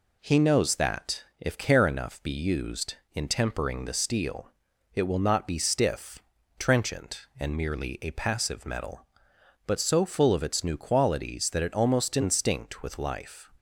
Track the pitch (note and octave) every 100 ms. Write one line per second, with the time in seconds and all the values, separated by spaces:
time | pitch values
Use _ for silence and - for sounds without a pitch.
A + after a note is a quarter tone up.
0 | _ _ - D3 D3+ C#3+ D#2+ - C2+ G#1
1 | - - - _ - - - C3+ F2+ C2
2 | B1 - D#2 C#2 F2+ D#2+ A#1 A#1 - -
3 | _ - D2 - A2+ - C#2 B1+ B1+ -
4 | - A2+ D#2 - - _ _ _ _ -
5 | F#2 F#2 G2+ G#2+ - E2+ - - G#2 -
6 | - - _ _ _ _ - B2+ - -
7 | - - - - C#2+ D#2 D#2 C#2+ C2 B1+
8 | D#2+ - A2 A2 - - - B1 - -
9 | _ _ _ _ _ _ - G#2 - D#3+
10 | F#3+ - C#3+ F2 D2 - E2+ D2+ - B2+
11 | C3 D2 A#1+ A#1 - E2+ E2+ - A#2+ B2+
12 | - C3+ F#2+ - - D2 - - - -
13 | C#2+ A1+ - - - _